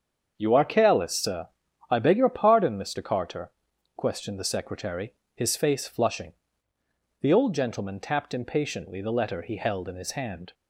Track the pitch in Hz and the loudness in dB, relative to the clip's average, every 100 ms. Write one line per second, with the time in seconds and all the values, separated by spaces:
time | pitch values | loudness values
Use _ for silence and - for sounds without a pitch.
0 | _ _ _ _ 107 123 151 220 214 139 | _ _ _ _ 4 4 6 4 6 6
1 | 85 - - 87 87 _ _ _ - 120 | 2 -2 -4 -4 -8 _ _ _ -2 2
2 | 123 214 254 - 214 226 165 101 98 - | 4 4 4 4 6 6 4 -2 -6 -8
3 | - 101 87 92 87 _ _ _ _ - | -2 -2 -2 -8 -12 _ _ _ _ -4
4 | 120 - - 98 92 104 - 92 104 87 | -4 -4 -8 -6 -4 -4 -6 -8 -6 -6
5 | 107 _ _ _ 120 - 151 139 - - | -8 _ _ _ -4 0 0 0 -4 -2
6 | 113 - 82 _ _ _ _ _ _ _ | -2 -2 -14 _ _ _ _ _ _ _
7 | _ _ 139 196 269 143 123 104 98 98 | _ _ 4 4 4 0 -2 -4 -8 -8
8 | - 147 - 127 120 147 147 104 90 95 | -4 -4 -4 -8 -2 -2 -2 -6 -8 -6
9 | 104 120 107 90 82 104 117 98 92 90 | -2 -2 -2 -4 -6 -4 -4 -4 -6 -8
10 | 90 - 123 85 90 _ | -8 -8 -8 -10 -14 _